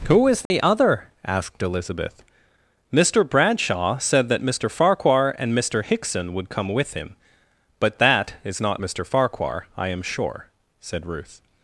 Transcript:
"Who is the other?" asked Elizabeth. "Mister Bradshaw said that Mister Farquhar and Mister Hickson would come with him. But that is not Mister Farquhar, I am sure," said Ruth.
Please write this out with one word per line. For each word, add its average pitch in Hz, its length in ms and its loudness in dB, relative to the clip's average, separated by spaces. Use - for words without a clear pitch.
"Who 226 220 6
is 247 140 2
the - 220 -2
other?" 202 480 2
asked - 360 -4
Elizabeth. 90 600 -4
"Mister 175 320 4
Bradshaw 135 760 2
said 127 300 0
that 117 120 0
Mister 127 260 -2
Farquhar 135 720 2
and 117 160 -2
Mister 117 300 -2
Hickson 92 500 -4
would 92 160 -6
come 98 200 -4
with 123 260 -4
him. 76 200 -10
But 107 200 0
that 120 340 2
is 98 160 -8
not 104 220 -2
Mister 95 240 -6
Farquhar, 90 720 -2
I 92 140 -4
am 90 120 -6
sure," - 500 -8
said 85 260 -8
Ruth. 82 360 -10